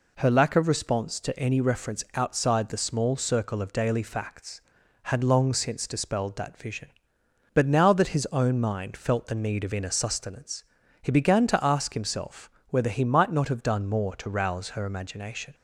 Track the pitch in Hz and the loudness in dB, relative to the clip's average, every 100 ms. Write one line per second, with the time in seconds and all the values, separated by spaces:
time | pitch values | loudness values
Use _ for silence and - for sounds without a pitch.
0 | _ - 131 123 147 165 165 147 - 120 | _ 0 4 6 6 4 4 0 0 -2
1 | 160 - - - 127 131 127 120 - 107 | 0 -6 -6 -2 0 2 2 0 -4 -8
2 | - - 127 - 123 113 107 110 - 113 | -6 -4 -4 0 2 2 0 -4 -4 0
3 | 120 135 - 120 104 107 98 - 113 113 | 0 0 0 0 0 -4 -2 0 0 0
4 | 107 - - - - - _ _ _ _ | -2 -6 -8 -14 -18 -18 _ _ _ _
5 | - 123 127 131 131 123 - 107 - 110 | -4 0 4 4 4 0 -4 -6 -8 -6
6 | - 104 98 101 104 - 113 - - _ | -4 -4 -4 -6 -10 -10 -10 -10 -14 _
7 | _ _ _ _ _ - 139 151 185 190 | _ _ _ _ _ 2 4 6 6 6
8 | 180 151 - 143 127 127 113 98 98 - | 2 0 0 2 2 2 0 -2 -8 -6
9 | - 120 - 113 107 104 98 104 95 - | -2 -2 0 -4 -2 -2 -2 -4 -2 -4
10 | 113 - 107 95 - - _ _ _ _ | -2 -6 -8 -14 -12 -14 _ _ _ _
11 | - 139 139 202 240 - 139 143 - 120 | 0 2 4 4 4 2 2 0 -2 -6
12 | 104 101 92 - - _ _ 131 117 101 | -6 -6 -8 -14 -20 _ _ 0 0 0
13 | 123 143 190 156 135 120 120 104 98 107 | 2 2 2 0 0 -2 0 -2 0 -2
14 | 98 92 107 101 95 90 92 - 101 95 | -2 -6 -6 -2 -2 -4 -8 -6 -6 -6
15 | 92 104 104 113 - - | -8 -10 -10 -10 -14 -16